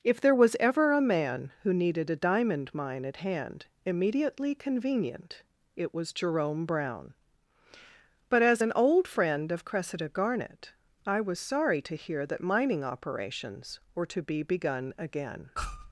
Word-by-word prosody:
If 240 Hz, -1 st, +3 dB
there 275 Hz, +2 st, +7 dB
was 235 Hz, -3 st, +7 dB
ever 290 Hz, +5 st, +5 dB
a 290 Hz, -, +5 dB
man 150 Hz, -, +1 dB
who 190 Hz, -3 st, +2 dB
needed 170 Hz, -2 st, 0 dB
a 165 Hz, -, +1 dB
diamond 175 Hz, -, +1 dB
mine 135 Hz, -3 st, -6 dB
at 135 Hz, -, -8 dB
hand, 175 Hz, -4 st, -6 dB, 0.2 s
immediately 270 Hz, +10 st, 0 dB
convenient, 255 Hz, -9 st, -3 dB, 0.3 s
it 170 Hz, -, -4 dB
was 165 Hz, -1 st, -4 dB
Jerome 160 Hz, -2 st, -1 dB
Brown. 150 Hz, -8 st, -4 dB, 1.1 s
But 245 Hz, -2 st, +5 dB
as 235 Hz, -1 st, +6 dB
an 225 Hz, 0 st, +3 dB
old 315 Hz, +11 st, +6 dB
friend 155 Hz, -2 st, 0 dB
of 170 Hz, 0 st, -3 dB
Cressida 180 Hz, -5 st, -4 dB
Garnet, 205 Hz, +6 st, -3 dB, 0.3 s
I 200 Hz, +2 st, +2 dB
was 185 Hz, -5 st, -3 dB
sorry 280 Hz, -, +1 dB
to 160 Hz, -, -8 dB
hear 150 Hz, -2 st, -5 dB
that -, -, -5 dB
mining 200 Hz, -, +1 dB
operations 125 Hz, -1 st, -7 dB, 0.2 s
were 175 Hz, 0 st, -2 dB
to 180 Hz, +2 st, -5 dB
be 155 Hz, 0 st, -4 dB
begun 140 Hz, -7 st, -2 dB
again. 150 Hz, -4 st, -8 dB
175 Hz, 150 wpm, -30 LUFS, 155-235 Hz, 1.1 s, there